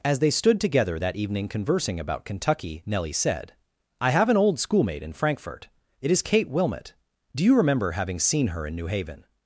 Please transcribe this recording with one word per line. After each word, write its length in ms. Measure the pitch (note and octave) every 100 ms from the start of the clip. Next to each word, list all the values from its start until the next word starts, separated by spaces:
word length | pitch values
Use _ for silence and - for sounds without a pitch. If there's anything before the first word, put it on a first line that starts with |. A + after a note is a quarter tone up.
As 160 | C#3+ C#3
they 120 | D#3
stood 280 | - A3+ A3+
together 400 | G3 C3+ G2+ E2
that 180 | F#2 F#2+
evening 320 | G2+ G2+ G2+
conversing 520 | G#2+ G#2 F3+ - E2+
about 240 | D#2 D2
Kentucky, 600 | - F#2 - D#3 F2 D#2+
Nellie 280 | - G2+ E2
said, 400 | C#2+ D#3 D#2 - _ _ _ _ _
"I 120 | B2+
have 180 | D3 A3
an 80 | G#3+
old 220 | G#3 D#3
schoolmate 440 | - G#3 A2 D2
in 100 | D2+
Frankfort. 560 | - D3+ C#3+ - C2 - _ _ _
It 100 | C#3
is 100 | F3+
Kate 280 | - G#3+ E3+
Wilmot. 440 | C#3+ E3+ D#2+ - _ _ _ _
Do 80 | A#2+
you 120 | G3
remember 380 | C4 D#3 C3+ F#2+
having 260 | F2 F#2 F2
seen 300 | - D#3 A#2+
her 180 | E2 D2+
in 80 |
New 120 | E2 E2+
Haven?" 380 | G2+ D#2 D2 _ _